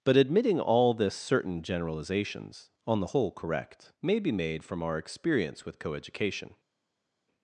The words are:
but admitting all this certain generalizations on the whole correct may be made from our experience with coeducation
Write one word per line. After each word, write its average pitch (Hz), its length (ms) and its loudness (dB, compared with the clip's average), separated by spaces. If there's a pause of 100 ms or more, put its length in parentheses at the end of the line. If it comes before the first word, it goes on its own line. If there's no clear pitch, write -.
but 131 140 6
admitting 165 420 4
all 120 360 4
this 104 200 0
certain 90 460 0
generalizations 80 1080 -6 (160)
on 110 140 0
the 87 60 -4
whole 104 280 -2
correct - 580 -8 (100)
may 202 200 0
be 175 100 0
made 80 320 -2
from 87 180 -8
our 82 160 -2
experience 90 680 -2
with - 160 -12
coeducation - 760 -6 (880)